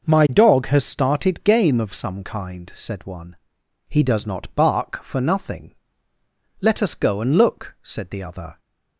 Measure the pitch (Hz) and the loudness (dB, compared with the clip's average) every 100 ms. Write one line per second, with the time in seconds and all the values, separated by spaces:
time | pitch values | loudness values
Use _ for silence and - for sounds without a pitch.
0 | - 156 151 127 226 135 123 143 - - | 2 4 4 6 6 4 2 2 2 0
1 | 131 143 190 175 - 226 185 120 107 - | 0 0 -2 0 2 4 4 2 0 -4
2 | 107 95 92 107 92 90 87 - - 101 | -4 -8 -8 -8 -8 -10 -14 -10 -8 -6
3 | - 90 85 - _ _ _ _ _ 147 | -8 -12 -14 -20 _ _ _ _ _ 0
4 | 131 110 107 95 - - 156 101 - - | 2 0 -2 -6 -6 0 2 2 -4 -12
5 | - 135 135 190 - 85 - _ _ _ | -8 -4 -2 -2 -4 -12 -12 _ _ _
6 | _ _ _ _ _ _ 208 214 190 - | _ _ _ _ _ _ -2 2 0 2
7 | 123 101 117 160 233 _ - _ - - | 0 0 0 4 2 _ -20 _ -6 -4
8 | 95 98 90 90 82 - _ _ _ | -4 -10 -10 -10 -14 -16 _ _ _